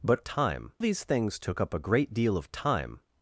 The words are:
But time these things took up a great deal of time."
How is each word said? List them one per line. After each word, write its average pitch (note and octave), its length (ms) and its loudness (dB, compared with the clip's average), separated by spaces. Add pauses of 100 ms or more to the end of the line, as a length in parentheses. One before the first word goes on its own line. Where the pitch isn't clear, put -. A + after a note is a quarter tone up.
But A#2 200 4
time C#2+ 540 -2
these A3 260 0
things A#2 360 0
took - 220 -4
up F#2+ 120 -2
a F2+ 60 -2
great G#2+ 340 2
deal A2 240 2
of D#2 140 -6
time." D2 500 -4 (200)